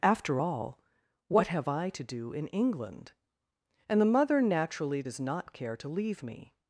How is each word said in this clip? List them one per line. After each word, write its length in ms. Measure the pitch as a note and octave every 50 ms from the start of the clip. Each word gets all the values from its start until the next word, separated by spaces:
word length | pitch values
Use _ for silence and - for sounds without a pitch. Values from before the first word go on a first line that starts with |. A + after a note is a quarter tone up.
| -
After 380 | F#3 A3 - - - C#3 B2+
all, 420 | D3+ F3+ D#3 A#2 - - - _ _ _ _ _ _ _ _ _ _
what 220 | _ F#3 G#3+ F#3+ -
have 180 | E3+ E3 B2+
I 220 | D3 C#3+ D#3 F3 F#3+
to 140 | - -
do 280 | C3+ - B2+ A#2 A#2 A#2
in 140 | - D3 D#3 -
England? 640 | - F#3+ A#3+ C4 A3 C#3 A2 G2 - - - - _ _ _ _ _ _ _ _ _ _ _ _ _ _ _ -
And 120 | G#3+ G#3
the 40 | G#3+
mother 360 | G#3+ A#3 C4 D4 C#4+ D4 C#4
naturally 640 | B3+ G#3+ F3+ D#3+ D#3+ E3 - - D#3+ C#3+ C#3+ C#3+
does 200 | C3 C3 A#2 -
not 340 | C3 C3 D3 F3+ - - -
care 220 | - B2+ A#2 A2+
to 120 | A2+ -
leave 360 | C#3 D#3 F#3+ G#3+ A3 G3+ - -
me. 320 | A#2 A2 A2 - - _ _ _